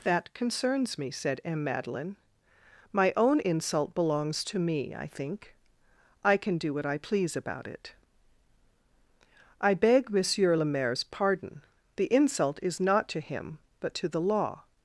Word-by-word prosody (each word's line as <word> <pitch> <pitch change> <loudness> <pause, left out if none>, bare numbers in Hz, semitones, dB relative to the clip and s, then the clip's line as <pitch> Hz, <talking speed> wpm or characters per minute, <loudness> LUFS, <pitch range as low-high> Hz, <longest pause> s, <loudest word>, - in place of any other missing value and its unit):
"That 175 -2 +1
concerns 255 +1 -1
me," 135 -4 -6
said 135 -5 -3
M. 160 -3 -3
Madeleine. 130 +7 -5 0.8
"My 195 -3 +4
own 255 +7 +5
insult 160 -4 -1
belongs 155 -3 0
to 205 - -4
me, 160 -7 -2
I - - -8
think. 155 +9 -9 0.7
I 200 0 +6
can 190 -4 -2
do 160 -2 -3
what 145 0 -4
I 145 +1 -1
please 175 +1 -1
about - - -7
it." - - -14 1.7
"I 200 0 +5
beg 230 +6 +5
Monsieur 190 -3 +4
le 160 -1 +3
Maire's 135 -3 0
pardon. 190 -4 -2 0.3
The 195 - -1
insult 275 - +3
is 180 -1 -3
not 195 +3 +3
to 160 - -5
him 155 +1 -9 0.2
but - - -5
to 180 - -2
the 165 -1 -2
law." 205 +3 -1
175 Hz, 155 wpm, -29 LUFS, 150-200 Hz, 1.7 s, I